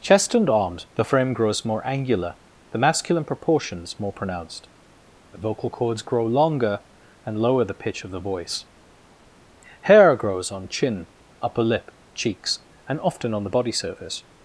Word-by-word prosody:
Chest 200 +2 +6
and 230 -4 +4
arms 90 -6 +1
the 115 - +1
frame 130 +1 +3
grows 110 -3 0
more 110 -1 -2
angular, 130 -10 -1 0.4
the - - -4
masculine 170 -3 +3
proportions 90 - -2
more 100 -2 -5
pronounced. 90 -5 -8 0.6
The - - -21
vocal 110 +3 -4
cords 115 -3 -3
grow 115 0 -1
longer 125 -5 +2 0.4
and 110 -1 -7
lower 120 +2 +3
the - - -7
pitch - - -7
of 90 - -13
the 95 - -8
voice. 95 -2 -5 1.2
Hair 195 -8 +10
grows 95 -3 -3
on 95 -1 -10
chin, 105 -12 -2 0.3
upper 120 - -1
lip, 115 - 0 0.2
cheeks, - - -2 0.3
and - - -2
often 120 -3 -2
on 105 -1 -3
the - - -5
body 125 -2 +1
surface. - - -5
115 Hz, 160 wpm, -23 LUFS, 100-130 Hz, 1.2 s, Hair